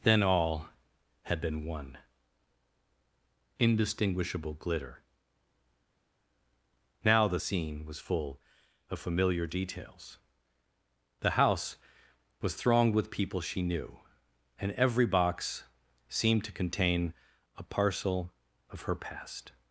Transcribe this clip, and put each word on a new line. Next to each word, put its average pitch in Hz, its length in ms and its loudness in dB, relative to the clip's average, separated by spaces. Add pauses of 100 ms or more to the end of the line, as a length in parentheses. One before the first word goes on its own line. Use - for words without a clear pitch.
Then 110 200 6
all 82 460 2 (540)
had 87 160 -2
been 78 260 -2
one 73 340 -8 (1600)
indistinguishable 98 960 0
glitter, 76 480 -4 (2000)
now 110 240 6
the 87 100 0
scene 78 480 -4
was 78 160 -10
full 73 400 -4 (500)
of 90 80 -4
familiar 87 480 0
details: - 760 -8 (1000)
the 98 120 2
house 120 440 2 (640)
was - 160 -2
thronged 117 380 4
with 107 180 0
people 95 300 -2
she - 200 -4
knew, 85 380 -4 (580)
and 98 160 -4
every 123 320 2
box 90 580 0 (440)
seemed 113 380 2
to - 120 -12
contain 87 560 0 (440)
a 92 60 -12
parcel 95 680 0 (380)
of - 140 -12
her 87 120 -2
past. - 560 -14 (200)